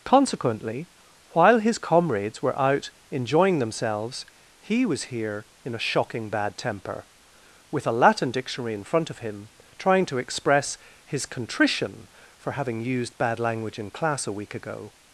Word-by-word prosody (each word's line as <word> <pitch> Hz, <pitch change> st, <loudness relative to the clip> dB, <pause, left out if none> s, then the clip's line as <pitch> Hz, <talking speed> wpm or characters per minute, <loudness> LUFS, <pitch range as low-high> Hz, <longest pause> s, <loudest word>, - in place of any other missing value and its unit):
Consequently, 130 Hz, -, +2 dB, 0.4 s
while 220 Hz, +8 st, +8 dB
his 225 Hz, 0 st, +2 dB
comrades 155 Hz, -11 st, +1 dB
were -, -, 0 dB
out 135 Hz, +1 st, +2 dB, 0.2 s
enjoying 155 Hz, -, +3 dB
themselves, 110 Hz, 0 st, -3 dB, 0.3 s
he 235 Hz, +5 st, +1 dB
was -, -, -1 dB
here 110 Hz, -3 st, -6 dB, 0.2 s
in -, -, -7 dB
a 115 Hz, -, -7 dB
shocking 110 Hz, 0 st, -1 dB
bad 105 Hz, -3 st, -3 dB
temper, 105 Hz, -7 st, -6 dB, 0.7 s
with -, -, -3 dB
a -, -, +3 dB
Latin 205 Hz, -, +5 dB
Dictionary 130 Hz, -2 st, -4 dB
in 100 Hz, -2 st, -8 dB
front 165 Hz, +8 st, 0 dB
of 150 Hz, -, -11 dB
him, 105 Hz, -2 st, -10 dB, 0.3 s
trying 190 Hz, -1 st, +4 dB
to 145 Hz, -6 st, -4 dB
express 140 Hz, +2 st, +1 dB, 0.3 s
his -, -, -4 dB
contrition 310 Hz, -2 st, 0 dB, 0.3 s
for -, -, -5 dB
having 120 Hz, -5 st, -4 dB
used 120 Hz, -1 st, -3 dB
bad 115 Hz, 0 st, 0 dB
language 115 Hz, -2 st, -3 dB
in 105 Hz, -3 st, -8 dB
class 150 Hz, -, -1 dB
a -, -, -4 dB
week 105 Hz, 0 st, -10 dB
ago. -, -, -11 dB
125 Hz, 155 wpm, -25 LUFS, 110-165 Hz, 0.7 s, while